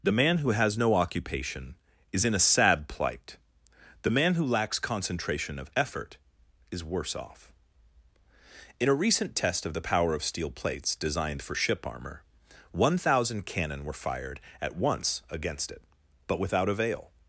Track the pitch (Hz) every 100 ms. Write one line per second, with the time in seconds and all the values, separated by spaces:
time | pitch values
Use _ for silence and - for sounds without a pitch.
0 | 98 107 147 175 139 107 107 107 117 101
1 | 85 87 - 69 - 67 65 - _ _
2 | _ 95 117 101 - - 104 80 73 -
3 | 67 58 - - _ _ _ - - -
4 | - 123 165 170 139 117 107 - - 107
5 | - 87 - 76 - 71 65 - 139 -
6 | - - _ _ _ _ _ 90 80 90
7 | - - 60 - - _ _ _ - -
8 | _ _ _ _ - - - - 127 139
9 | 220 - 202 - 95 87 - 80 - 90
10 | 85 78 - - 76 - - 69 - -
11 | 78 78 78 71 - - - 113 - 60
12 | 62 - - _ _ - - 85 127 180
13 | 170 131 117 110 - 98 78 71 71 -
14 | - 65 67 69 - - 65 - 135 101
15 | - - _ 78 82 73 - - _ _
16 | _ _ - 87 95 95 95 101 113 95
17 | - _